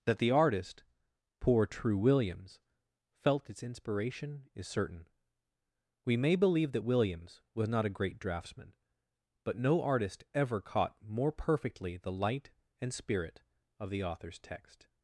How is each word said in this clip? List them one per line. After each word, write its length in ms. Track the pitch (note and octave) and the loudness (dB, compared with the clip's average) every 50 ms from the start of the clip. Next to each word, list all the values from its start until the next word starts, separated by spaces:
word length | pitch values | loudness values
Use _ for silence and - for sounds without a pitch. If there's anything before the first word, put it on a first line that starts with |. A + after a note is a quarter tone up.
| _ | _
That 120 | A#2 A2+ | 0 0
the 140 | - A#2 A#2 | 2 2 4
artist, 520 | B2+ D3 D#3+ D#3 A2 F#2 F2+ - - - _ _ _ _ _ _ _ _ _ _ _ _ | 6 6 6 4 2 0 -4 -8 -16 -20 _ _ _ _ _ _ _ _ _ _ _ _
poor 280 | - C3 B2 A2+ G#2+ | 4 6 6 6 4
True 300 | - - - - A#2 G#2 | 2 0 -2 0 0 2
Williams, 600 | F#2+ G#2 C3 C#3 C#3 A#2 F#2 F2 F#2 F#2+ F#2 - _ _ _ _ _ _ _ _ _ _ _ | 4 4 6 6 4 2 0 -4 -8 -14 -18 -20 _ _ _ _ _ _ _ _ _ _ _
felt 400 | _ _ - D3 C#3 D3 _ - | _ _ 2 2 2 2 _ -10
its 100 | G#2 - | -14 -10
inspiration 880 | A#2+ A#2+ B2 - _ A#2 G#2 G2+ G#2+ B2+ - - D3+ D3 D3 C#3+ C3 _ _ | -10 -10 -10 -8 _ -4 -2 -2 -2 -2 -4 -6 -10 -10 -10 -12 -16 _ _
is 120 | - F#2 | -12 -12
certain. 400 | - - A2 G2 D#2 F2 E2 E2 _ _ _ _ _ _ _ _ _ _ _ _ _ _ _ _ _ _ _ _ | -4 -2 -2 -2 -2 -6 -14 -16 _ _ _ _ _ _ _ _ _ _ _ _ _ _ _ _ _ _ _ _
We 120 | B2+ A#2+ | -2 0
may 180 | A#2 C3 D3+ F3+ | 2 2 2 2
believe 360 | F#3 G3+ F#3+ F3 D#3+ D#3+ C#3+ | 4 2 2 4 2 0 0
that 100 | A#2+ A2+ | -2 -4
Williams 640 | G2 A#2 B2 B2 A2 F#2+ F2 E2+ E2+ - - - _ _ _ | 0 2 2 4 2 2 0 -6 -12 -16 -20 -20 _ _ _
was 140 | A2+ A2 | -4 -2
not 160 | G#2+ A#2 A2+ G#2+ | 0 0 0 0
a 120 | G#2 F#2+ | 0 0
great 220 | - G2+ F#2 - | -2 -2 -2 -2
draftsman, 580 | - - F#2+ E2+ F2 - - - - E2+ F2+ _ _ _ _ _ _ _ _ _ _ _ _ _ _ _ | -6 -6 -6 -6 -6 -8 -12 -18 -18 -20 -20 _ _ _ _ _ _ _ _ _ _ _ _ _ _ _
but 140 | A2+ - | -6 -4
no 240 | - B2 C3+ D#3 F3+ | 0 2 2 2 2
artist 420 | - C#3 C3+ B2 G#2 F#2+ - _ - _ - | 2 0 0 0 0 -2 -4 _ -20 _ -2
ever 280 | C#3+ C#3+ B2 A#2+ G2+ | -2 0 0 -2 -4
caught 420 | - - - A2 F2+ D#2+ _ _ G#2 | -4 -2 0 0 0 0 _ _ -14
more 300 | G#2 G#2+ A#2 C3+ D#3 D3+ | -8 -4 -2 -2 -2 -2
perfectly 640 | - - - D#3+ C#3+ - A#2+ - - F#2+ F2+ F2 | -2 0 0 0 0 0 -6 -8 -6 -8 -8 -8
the 160 | F2+ - F#2+ F#2 | -6 -6 -6 -2
light 380 | F#2+ G2 G#2 B2+ C#3 _ - _ _ _ _ _ _ | 0 0 0 0 -2 _ -14 _ _ _ _ _ _
and 140 | B2+ B2 - | -8 -6 -6
spirit 480 | - - - A2 F#2 E2 - _ - _ _ _ _ _ _ _ | -8 -4 -2 -2 -2 -2 -4 _ -20 _ _ _ _ _ _ _
of 120 | _ A2 G2 | _ -8 -6
the 120 | G2+ G2 | -4 -4
author's 380 | F#2+ F2 E2+ - - F2 F2 - | -4 -4 -6 -6 -10 -14 -14 -16
text. 480 | - - F2+ - _ _ - _ _ _ _ _ | -14 -12 -12 -12 _ _ -20 _ _ _ _ _